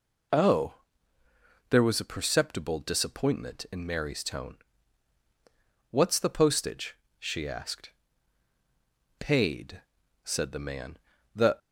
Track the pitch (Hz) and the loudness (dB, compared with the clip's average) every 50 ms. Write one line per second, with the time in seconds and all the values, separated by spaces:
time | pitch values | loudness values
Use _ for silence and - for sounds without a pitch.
0 | _ _ _ _ _ _ - 147 180 202 110 80 71 - - _ _ _ _ _ | _ _ _ _ _ _ 2 4 6 6 4 4 0 -4 -8 _ _ _ _ _
1 | _ _ _ _ _ _ _ _ _ _ _ _ _ _ - 123 117 113 107 - | _ _ _ _ _ _ _ _ _ _ _ _ _ _ 4 6 6 4 2 0
2 | 101 - - 98 - - - 156 151 - - 104 76 82 80 76 69 - 87 - | -4 -8 -8 -6 -4 2 2 2 2 0 -4 -6 -4 -4 -4 -4 -4 -4 -2 -2
3 | - - _ - - 139 123 - 60 62 - - - - - 90 87 87 85 82 | -2 -4 _ -2 0 0 0 0 -6 -12 -12 -12 -12 -10 -8 -8 -4 -4 -2 -2
4 | 76 73 71 - - - - 69 64 65 - _ _ _ _ _ _ _ _ _ | -2 -4 -6 -8 -8 -8 -8 -8 -8 -10 -14 _ _ _ _ _ _ _ _ _
5 | _ _ _ _ _ _ _ _ _ _ _ _ _ _ _ _ _ _ - 127 | _ _ _ _ _ _ _ _ _ _ _ _ _ _ _ _ _ _ 2 2
6 | 170 180 - - - 170 - - 156 151 143 - - - 55 - - - - _ | 4 4 2 0 0 -2 4 4 4 4 4 2 -2 -4 -8 -8 -12 -14 -14 _
7 | _ _ _ _ - - - 85 76 69 62 - - - - - - - _ _ | _ _ _ _ -10 -6 -6 -4 -6 -6 -6 -8 -8 -10 -10 -10 -12 -20 _ _
8 | _ _ _ _ _ _ _ _ _ _ _ _ _ _ _ _ _ _ _ _ | _ _ _ _ _ _ _ _ _ _ _ _ _ _ _ _ _ _ _ _
9 | _ _ _ _ - - 147 135 107 82 67 57 50 - - - _ _ _ _ | _ _ _ _ -2 2 2 2 2 0 -2 -6 -12 -16 -18 -20 _ _ _ _
10 | _ _ _ _ _ - - - 78 69 69 71 71 71 69 67 64 - - - | _ _ _ _ _ -6 -4 -4 -4 -4 -6 -8 -8 -8 -8 -10 -10 -14 -16 -20
11 | _ _ _ _ _ _ _ 104 117 107 - - _ _ | _ _ _ _ _ _ _ 2 2 2 2 0 _ _